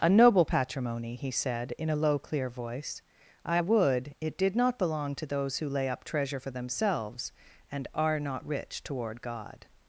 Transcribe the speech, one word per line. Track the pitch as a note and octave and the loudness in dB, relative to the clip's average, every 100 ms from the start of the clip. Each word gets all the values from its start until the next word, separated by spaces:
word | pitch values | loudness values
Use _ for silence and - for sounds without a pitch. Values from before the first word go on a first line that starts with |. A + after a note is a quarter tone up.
"A | E3+ | 6
noble | G3+ A#3+ G3 | 10 10 8
patrimony," | D#3+ D#3 B2+ C#3 B2 A#2 A#2 | 4 2 0 -2 -4 -4 -6
he | A#2 C3+ | -6 -4
said | - C3 A#2+ B2 - | -4 -4 -4 -6 -4
in | D#3 | -2
a | |
low | D3+ D3+ D3 | 2 2 2
clear | - D3 B2+ | -2 -4 -4
voice. | B2 A#2+ B2 - - _ _ - _ | -6 -8 -6 -8 -12 _ _ -20 _
"I | - F3 | -2 -2
would | E3+ A3 D3+ B2+ C3+ - | 2 4 4 2 -2 -6
it | D#3 - | -6 0
did | F#3+ | 0
not | G3+ B3 B3 | 2 0 2
belong | E3+ D#3 C#3+ C#3 | -2 0 -4 -6
to | C#3+ | -4
those | C#3+ C#3 - | -2 -2 -4
who | D3 | -2
lay | C#3 C3+ | -2 -2
up | B2+ | -4
treasure | - D3+ C#3 C3+ | -4 -4 -2 -4
for | C3+ | -6
themselves | B2 B2 - G#3+ D3 G#2+ A#2+ - _ - - _ | -8 -6 0 0 0 -4 -8 -12 _ -20 -20 _
and | C#3 C3+ | -8 -4
are | D#3+ D#3 D#3 | -2 0 0
not | D3 C3 | -2 -6
rich | D3 C#3 - - | -4 -6 -6 -12
toward | - C3+ A2+ A2+ | -6 -6 -4 -6
God." | A#2+ A#2 G#2 - - - | -8 -8 -10 -14 -20 -20